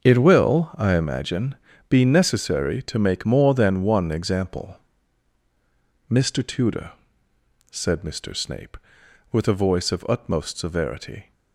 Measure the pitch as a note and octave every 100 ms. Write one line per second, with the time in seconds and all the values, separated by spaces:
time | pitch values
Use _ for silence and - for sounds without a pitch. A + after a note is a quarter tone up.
0 | C3+ B2 C#3+ D#3+ C2 D3 D#3+ - G#2 F2
1 | D#2 C2 C#2+ F2 C3 - _ _ _ C3+
2 | B2+ D#3 F#3 A#2 - D2 C#2+ G#2 - A2
3 | G2+ F#2 G#2+ C3 C#3 B2+ G2+ F#2+ G2 G#2+
4 | E2 D#2+ F2 F#2 F#2 - - - _ _
5 | _ _ _ _ _ _ _ _ _ _
6 | _ A#2 C3 - B2 - A#2 - E2 -
7 | _ _ _ _ _ _ _ - - E2
8 | D#2+ - - - - B1+ - - _ _
9 | _ _ _ A#2 A2+ G2 F#2+ F2+ - F2+
10 | - A#2+ - E2 - - E2+ E2+ C#2+ C2
11 | - A#1+ _ _ _